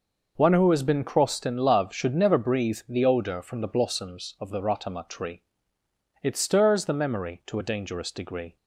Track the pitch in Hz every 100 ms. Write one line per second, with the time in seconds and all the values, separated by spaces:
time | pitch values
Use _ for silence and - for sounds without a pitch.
0 | _ _ _ - 160 180 185 156 135 147
1 | 131 - 139 - 135 123 135 110 95 -
2 | 131 143 202 160 120 131 117 104 - 120
3 | 127 127 101 90 - 123 107 120 120 -
4 | 95 90 - - 104 98 101 101 - 90
5 | - - 87 87 _ _ _ _ _ _
6 | _ _ 139 - - 190 214 208 - 147
7 | 147 110 87 87 - 107 98 107 95 90
8 | 82 - 90 90 85 _